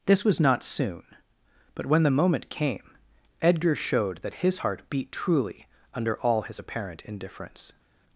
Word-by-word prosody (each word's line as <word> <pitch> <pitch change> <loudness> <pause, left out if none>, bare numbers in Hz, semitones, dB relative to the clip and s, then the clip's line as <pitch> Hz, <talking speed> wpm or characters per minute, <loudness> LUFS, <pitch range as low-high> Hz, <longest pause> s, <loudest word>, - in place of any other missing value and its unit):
This 195 +2 +6
was 210 -5 +5
not 130 -6 +4
soon, - - +2 0.7
but - - -6
when 155 +3 +4
the 150 -3 +5
moment 165 +6 +2
came, 140 -8 -4 0.4
Edgar 170 -1 +4
showed 95 -8 -1
that - - -5
his 185 0 +3
heart - - -4
beat 135 -4 -4
truly 155 - -1 0.3
under 115 -2 -2
all 115 -3 +2
his - - -5
apparent 95 -8 -8
indifference. 105 -2 -7
140 Hz, 155 wpm, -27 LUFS, 115-170 Hz, 0.7 s, This